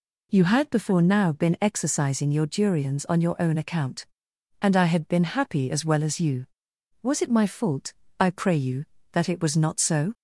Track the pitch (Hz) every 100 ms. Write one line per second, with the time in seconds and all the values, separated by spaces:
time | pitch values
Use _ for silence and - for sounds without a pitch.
0 | _ _ _ 196 175 240 302 220 - 180
1 | 175 208 180 147 165 175 208 - 165 -
2 | 139 135 143 151 151 - 208 165 135 139
3 | - 170 170 - 170 156 156 165 135 -
4 | - _ _ _ _ _ 202 190 175 175
5 | 156 175 165 262 277 151 131 151 160 151
6 | 156 147 160 127 131 _ _ _ _ _
7 | 240 294 339 226 208 - 214 135 - _
8 | - - 185 175 196 160 127 131 156 -
9 | _ 175 170 175 160 156 156 - - 156
10 | 160 -